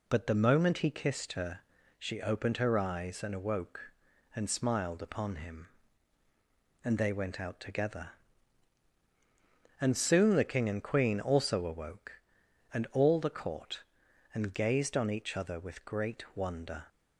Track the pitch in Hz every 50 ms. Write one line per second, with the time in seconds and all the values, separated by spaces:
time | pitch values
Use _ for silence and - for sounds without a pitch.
0 | _ _ - 113 - - 110 107 107 117 135 156 175 180 170 - - 156 - -
1 | - - 131 - - - - - 87 87 85 - _ _ _ _ _ _ _ _
2 | - - 117 104 - 104 110 - - 117 113 117 123 120 113 104 95 92 90 87
3 | 87 92 92 - - 104 101 92 92 104 107 98 87 - _ - - - _ _
4 | _ _ _ _ _ _ - 117 104 98 - - - 120 117 107 92 87 85 85
5 | - - - - 107 101 95 76 78 85 82 82 82 - - _ _ _ _ _
6 | _ _ _ _ _ _ _ _ _ _ _ _ _ _ _ _ - 123 113 104
7 | 110 104 101 98 98 92 92 - 95 90 - _ - - 98 - 104 107 - 87
8 | 85 - - _ _ _ _ _ _ _ _ _ _ _ _ _ _ _ _ _
9 | _ _ _ _ _ _ _ _ _ _ _ _ _ - _ - 139 131 123 -
10 | - - 170 175 208 220 202 151 113 - - 131 117 107 101 101 - - - 143
11 | 131 113 104 101 104 123 139 143 - - 113 95 87 85 80 82 78 80 90 -
12 | _ - - - _ _ _ _ _ _ _ _ _ _ - 120 113 - - 131
13 | 139 151 165 165 151 151 - - - 92 78 76 - _ - - - _ _ _
14 | _ _ _ _ _ _ - 113 107 101 95 - 107 110 127 139 143 139 - 139
15 | 117 104 104 107 - - - 95 92 - 87 85 87 90 80 - _ - 110 107
16 | 107 113 113 - - - - 98 92 90 87 82 82 82 82 78 78 - _ _
17 | _ _ _